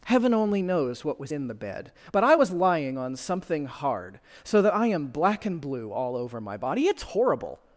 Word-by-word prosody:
Heaven 250 +1 +4
only 210 -3 +2
knows 155 -9 -1
what 150 - -3
was 140 +2 -8
in 145 -3 -4
the 115 - -8
bed, 105 -2 -11 0.2
but 200 - +4
I 315 - +9
was 275 -9 +6
lying 170 -7 +1
on 130 0 -5
something 160 +2 -4
hard, 120 - -5 0.2
so 210 - +4
that 210 +1 +4
I 225 +3 +3
am 175 -10 0
black 190 - 0
and 180 -6 -4
blue 130 -7 -7
all 125 +2 -3
over 120 -1 -7
my 100 -1 -9
body. 255 - -1
It's 395 +3 +1
horrible!" - - 0
165 Hz, 215 wpm, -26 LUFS, 130-210 Hz, 0.2 s, I